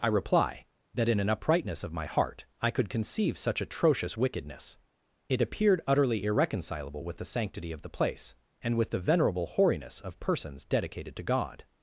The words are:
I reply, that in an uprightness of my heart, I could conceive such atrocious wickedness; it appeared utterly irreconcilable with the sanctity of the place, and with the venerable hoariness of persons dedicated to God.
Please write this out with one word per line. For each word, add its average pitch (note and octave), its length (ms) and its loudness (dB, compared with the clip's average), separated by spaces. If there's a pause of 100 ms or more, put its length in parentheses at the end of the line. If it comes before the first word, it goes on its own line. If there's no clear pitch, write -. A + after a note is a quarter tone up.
I A#2 40 2
reply, G#2+ 580 2 (300)
that A#2 120 2
in A2 120 4
an G2+ 100 2
uprightness A2 540 0
of E2 100 -6
my D#2+ 140 -4
heart, - 380 -2 (140)
I A#2 120 0
could A2+ 180 0
conceive A2 480 0
such - 240 -2
atrocious - 560 0
wickedness; D2 640 -4 (500)
it B2+ 140 0
appeared F#3+ 460 4
utterly C3 360 4
irreconcilable E2 800 0
with E2+ 140 -6
the - 80 -6
sanctity F2+ 480 -4
of D2+ 80 -8
the - 80 -14
place, - 460 -2 (260)
and A#2+ 160 0
with A2+ 140 2
the G2+ 100 -2
venerable G2+ 460 2
hoariness A#2 520 2
of F#2+ 220 -10
persons D#2+ 420 -4
dedicated E2+ 540 -4
to F#2 60 -8
God. E2+ 420 -4 (180)